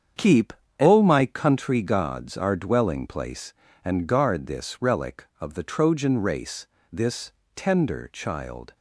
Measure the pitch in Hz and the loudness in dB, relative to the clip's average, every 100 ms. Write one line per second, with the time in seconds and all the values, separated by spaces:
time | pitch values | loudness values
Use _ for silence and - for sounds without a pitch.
0 | _ - 208 127 104 - _ - 151 214 | _ 0 6 6 4 -8 _ 2 6 6
1 | 202 143 131 - 156 135 - 123 95 101 | 6 4 2 0 0 0 0 -2 0 0
2 | 78 64 64 - 98 95 87 120 107 69 | 0 -6 -10 -4 -2 -2 0 0 2 -2
3 | 64 - 62 65 - _ _ _ 92 92 | -6 -8 -8 -10 -16 _ _ _ -4 -4
4 | 82 127 139 85 67 65 - - 123 101 | 0 0 2 -2 -4 -10 -10 -4 -2 0
5 | 64 - - _ 73 82 82 - 156 160 | -4 -12 -20 _ -10 -8 -8 0 0 2
6 | 135 127 95 69 60 - - _ _ 85 | 0 0 0 -2 -6 -14 -16 _ _ -4
7 | 117 - - _ _ - 196 185 139 65 | -4 -4 -16 _ _ -6 0 0 0 -4
8 | 62 - 113 76 64 62 58 _ | -10 -10 -8 -6 -8 -12 -16 _